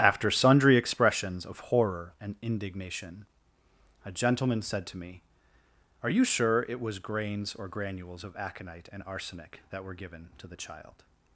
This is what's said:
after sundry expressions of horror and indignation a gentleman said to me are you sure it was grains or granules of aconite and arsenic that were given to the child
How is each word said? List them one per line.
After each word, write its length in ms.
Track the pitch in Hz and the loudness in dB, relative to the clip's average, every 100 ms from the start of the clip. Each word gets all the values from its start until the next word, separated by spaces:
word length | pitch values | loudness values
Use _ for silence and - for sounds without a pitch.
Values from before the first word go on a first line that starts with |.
after 300 | 104 - 110 | 6 6 0
sundry 460 | - 127 139 135 123 | 6 8 8 10 8
expressions 680 | - - 113 - 98 90 | 6 4 4 4 -6 -8
of 140 | - 90 | -10 -14
horror 560 | - 123 107 87 85 _ | 0 2 2 -2 -10 _
and 160 | 104 101 | -12 -8
indignation 840 | 113 110 98 95 92 - 92 95 104 _ _ _ _ _ _ _ | -4 -4 -4 -8 -10 -10 -12 -16 -20 _ _ _ _ _ _ _
a 80 | 98 | -12
gentleman 520 | 90 123 123 131 113 | 0 2 2 2 0
said 240 | 101 104 90 | -2 -6 -6
to 100 | 92 | -12
me 240 | 87 90 _ _ _ _ _ _ _ _ | -12 -16 _ _ _ _ _ _ _ _
are 80 | 123 | 0
you 160 | 190 | 2
sure 400 | 254 - 113 117 - | 2 4 4 4 0
it 140 | 123 | -6
was 160 | 113 95 | -6 -6
grains 560 | - 107 104 104 101 | -4 -4 -2 -4 -6
or 140 | - 95 | -8 -8
granules 560 | 104 98 95 90 90 | -6 -6 -6 -10 -12
of 120 | 101 | -12
aconite 540 | 90 98 - 92 85 - | -8 -10 -10 -14 -14 -14
and 120 | 101 | -14
arsenic 560 | 98 95 - 90 78 - _ | -10 -10 -10 -14 -16 -20 _
that 140 | 95 | -12
were 100 | 95 | -10
given 360 | 92 92 82 85 - | -12 -12 -14 -18 -18
to 80 | - | -18
the 80 | |
child 480 | 87 - 78 - - _ _ _ | -14 -14 -14 -18 -20 _ _ _